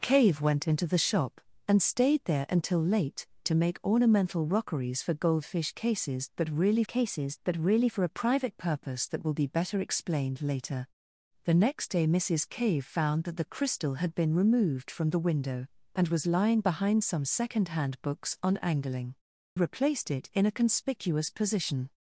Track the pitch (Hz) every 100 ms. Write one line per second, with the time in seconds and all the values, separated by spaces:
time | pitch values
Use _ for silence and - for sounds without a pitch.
0 | - 277 226 151 147 147 - 156 160 175
1 | - 196 127 - - - - 202 - -
2 | 262 294 - 143 139 180 - 175 160 214
3 | 147 - - - - 165 170 180 196 233
4 | 240 214 185 170 156 202 - 143 123 127
5 | - 156 170 160 - 175 156 - 233 220
6 | - 131 - - 156 147 190 220 220 247
7 | 240 - 139 - - 165 165 226 240 -
8 | 180 - 226 262 247 - 175 151 - 127
9 | - 160 156 151 139 165 180 202 - -
10 | - 151 135 131 147 135 - 135 127 _
11 | _ _ _ _ - 170 220 - - 175
12 | 160 175 - 160 - - 240 151 135 -
13 | 151 151 170 165 160 - 277 - 143 135
14 | 170 170 160 165 208 247 190 131 - -
15 | 156 170 170 156 135 127 127 - - -
16 | 170 165 175 175 214 226 196 165 202 214
17 | - 160 143 - 240 226 175 165 139 131
18 | 143 143 - - 190 196 180 151 131 127
19 | 123 - _ _ _ - 170 - 285 294
20 | - 135 - 196 208 - 233 - - 254
21 | 185 151 160 - 208 208 - 131 131 _
22 | _